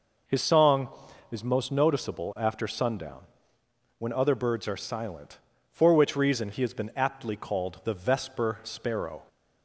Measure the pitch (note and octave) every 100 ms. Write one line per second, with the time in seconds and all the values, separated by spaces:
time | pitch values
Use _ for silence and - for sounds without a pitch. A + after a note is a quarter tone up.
0 | _ _ _ C3 - D#3+ D3+ C3+ B2+ -
1 | - - _ A2 A#2+ B2+ - C#3 D#3 C#3+
2 | - E2+ F2 G#2 A2 - A2 - A#2+ G#2+
3 | D#2 C2+ - _ _ _ _ _ _ _
4 | A#2 B2 C3+ B2 A#2+ A#2 G#2+ G2 - A2+
5 | A2+ D#2+ C#2+ - _ _ _ - E3 D#3+
6 | C#3+ C#3 C#3 A#2+ G#2 A#2 B2 - G#2+ C#3
7 | C3+ - A2+ G#2 - G2 F#2 - A2+ F#2+
8 | F#2+ C3 - - A2+ A2 - - A#2+ A2
9 | E2 D#2 - _ _ _